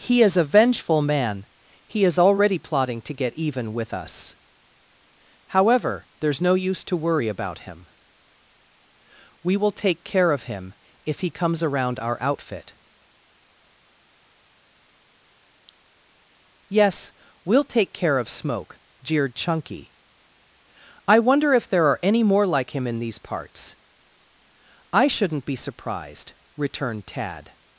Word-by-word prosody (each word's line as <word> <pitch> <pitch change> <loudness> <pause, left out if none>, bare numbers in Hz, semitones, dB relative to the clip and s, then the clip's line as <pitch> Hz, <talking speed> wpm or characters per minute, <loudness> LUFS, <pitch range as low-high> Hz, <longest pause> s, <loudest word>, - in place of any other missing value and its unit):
"He 245 -1 +5
is 200 -5 +4
a 175 - +5
vengeful 190 -3 +4
man. 120 -9 -1 0.4
He 210 -3 -1
is 180 -1 +2
already 200 +2 +5
plotting 130 -8 -3
to 150 - -8
get 130 -3 -3
even 130 -9 -4
with 115 -1 -5
us. - - -10 1.1
However, 220 +6 +2
there's 150 -3 -1
no 180 +1 +4
use 185 0 -2
to 180 - -1
worry 160 -7 0
about 95 -4 -7
him. 90 -1 -16 1.6
We 185 +3 +1
will 210 0 +1
take 180 -4 -2
care 180 -4 +3
of 140 -4 -2
him 95 -1 -10 0.3
if 150 -2 -5
he 180 -2 -2
comes 165 +1 -2
around 130 -5 -1
our 120 0 -3
outfit." 140 +2 -5 4.0
"Yes, 205 -3 +2 0.3
we'll 255 +10 +4
take 220 -5 +1
care 155 -7 +1
of 120 - -3
Smoke," - - -7 0.2
jeered 140 -3 -1
Chunky. 165 -3 -4 1.1
"I 215 +3 +8
wonder 280 +5 +4
if 245 -3 +3
there 175 -5 +3
are 140 - +3
any 220 +5 +3
more 205 0 +4
like 140 -8 0
him 130 -3 -4
in 115 -1 -4
these 115 -2 -6
parts?" - - -10 1.2
"I - - +6
shouldn't 170 - -1
be 140 -1 -4
surprised," - - -9 0.2
returned 135 -7 -5
Tad. - - -9
160 Hz, 130 wpm, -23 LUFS, 130-195 Hz, 4.0 s, I